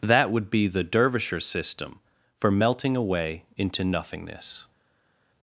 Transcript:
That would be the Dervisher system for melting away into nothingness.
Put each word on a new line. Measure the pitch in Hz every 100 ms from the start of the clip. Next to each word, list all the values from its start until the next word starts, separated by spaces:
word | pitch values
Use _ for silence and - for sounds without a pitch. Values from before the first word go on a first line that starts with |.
That | 104 120 120
would | 113 98
be | 110 104
the | 92
Dervisher | 87 113 131 123 - 85
system | - 90 - - 71 - _ _ _ _
for | 107
melting | 98 113 123 139 127
away | 107 90 80 82 _
into | - 98 -
nothingness. | 92 85 - 85 85 - - - - _ _ _ _ _ _ _